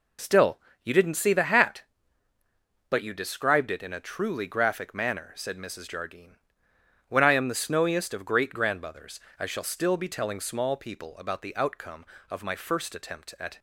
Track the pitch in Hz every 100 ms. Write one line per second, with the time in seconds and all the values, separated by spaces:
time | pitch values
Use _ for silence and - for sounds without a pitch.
0 | _ - - 196 107 - _ _ - 143
1 | 170 156 208 185 151 226 254 - _ _
2 | _ _ _ _ _ _ _ _ _ 123
3 | 107 95 92 - 135 151 123 90 95 90
4 | - - 220 143 95 113 113 - 98 98
5 | 120 98 76 - - 92 92 - 82 87
6 | 85 87 85 87 _ _ _ _ _ _
7 | _ 123 143 135 131 113 - 156 170 170
8 | - 101 98 113 135 113 110 92 82 71
9 | 71 - - - 98 - - - 170 180
10 | 180 - 110 98 - 117 127 139 120 98
11 | 80 85 92 95 98 - 139 - - 80
12 | 82 - _ 95 98 92 - 165 - 90
13 | - 82 - - 90 -